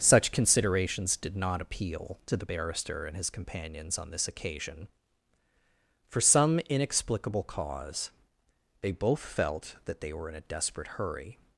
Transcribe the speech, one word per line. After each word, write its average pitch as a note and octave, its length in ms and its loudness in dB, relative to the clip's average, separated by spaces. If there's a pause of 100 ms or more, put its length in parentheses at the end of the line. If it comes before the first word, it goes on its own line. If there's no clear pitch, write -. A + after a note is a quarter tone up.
Such - 300 8
considerations F#2+ 840 4
did - 200 -8
not F#2 260 0
appeal E2+ 640 -6
to - 100 0
the G2 120 -6
barrister D#2+ 600 -4
and D#2+ 120 -8
his F#2 120 -4
companions D#2+ 680 -8
on D#2+ 120 -10
this D#2+ 180 -4
occasion. - 580 -8 (1200)
For - 140 -2
some D#3+ 400 6
inexplicable A2+ 800 0
cause D2 680 -6 (680)
they G2 120 0
both A2+ 260 2
felt - 560 -4 (120)
that - 120 -6
they D2+ 140 -8
were D#2+ 160 -8
in D#2+ 60 -10
a D#2 60 -10
desperate - 460 -6
hurry. E2+ 520 -6 (180)